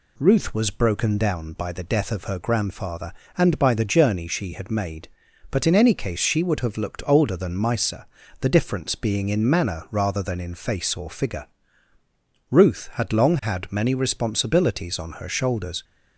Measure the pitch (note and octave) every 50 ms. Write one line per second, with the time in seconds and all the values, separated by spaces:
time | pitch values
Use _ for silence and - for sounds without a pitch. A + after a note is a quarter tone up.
0 | _ _ _ - C3+ F3 A3+ F#3 - - - A2 A2 G#2 - - A#2+ A2+ G#2 -
1 | - G#2+ G#2 G2+ A2 G#2 F#2 E2+ D#2+ D#2+ D#2+ - F2 F2 F2 - F2 - A#2 G#2
2 | G2 - A2+ F#2 - - G2 F2+ - - A#2 A2 G#2 G2 - - G#2 F2+ E2+ E2+
3 | F2 E2+ - - - - _ - F3+ F3+ D3+ - D3 C3 A#2+ G#2+ A2+ G2+ - E3
4 | D#3 A#2+ G2+ F2 E2 E2+ - - G#2 F2+ E2+ - F#2+ - A2 G#2+ G2 E2 D#2+ D#2
5 | - - - _ _ _ _ _ - - - C3+ - E3 F3 G3+ A#3 B3 - -
6 | - G2 E2+ - - - - D#3 F3+ F3+ D#3 - - A#2 - A2 G#2 F#2+ - -
7 | - - C#3+ D#3 D#3 A2 F#2+ F2 F#2+ F2 F2 F#2 G#2+ A#2 A#2+ A2 - - - -
8 | - - _ _ - - - - - C3 D3+ E3+ - - - F2+ D#2 - - -
9 | - G#2+ G2+ G2+ G2 G2+ G#2 G#2 A2 B2 D#3 F3+ D#3+ G#2+ E2 D#2+ - - G#2+ G#2
10 | G2+ G2+ F#2 G2+ F#2 F#2 F2+ F2+ F2 F2 F2 - - - A2+ F2+ - - - F2
11 | E2+ D#2+ - - C#3 A#2 - D2+ - _ _ _ _ _ _ _ _ _ _ _
12 | _ _ _ _ _ _ _ _ _ _ - D3+ G3+ D#3+ G#2 - - - - -
13 | A#2 - A2 A2 A#2 D3+ F3 C#3 - A2+ F#2+ F2+ - - G2+ G#2 A2 B2 C3 C3
14 | C3 B2+ - - A#2+ A2+ G#2+ - - A2+ D3+ F3 F#3 B2 - - F2+ F2 - -
15 | E2 E2 D#2+ - F2+ F2 - - C3 B2+ B2 A2 F#2 E2+ E2+ - - _ _ _
16 | _ _ _